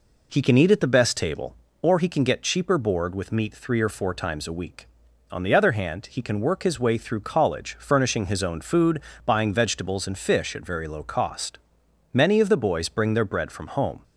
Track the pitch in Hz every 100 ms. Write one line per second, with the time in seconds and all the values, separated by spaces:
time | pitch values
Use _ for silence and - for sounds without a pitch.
0 | _ _ _ 147 131 127 180 208 147 123
1 | 120 - 87 71 64 - _ _ 156 180
2 | 175 143 127 120 - 180 180 175 110 90
3 | 87 95 92 113 110 - - 117 110 -
4 | 95 90 90 76 73 82 85 - - _
5 | _ _ _ 92 92 160 202 107 90 85
6 | - - 117 104 123 185 190 127 120 113
7 | - 110 - 165 131 73 - - - 139
8 | 127 120 92 98 95 82 - 170 165 160
9 | - - - 110 110 98 113 - 92 95
10 | 95 95 - 135 87 - - 85 80 76
11 | 76 - 92 - - - _ _ _ _
12 | _ 123 160 214 208 196 107 82 85 -
13 | 107 110 101 92 78 - 78 - 104 -
14 | _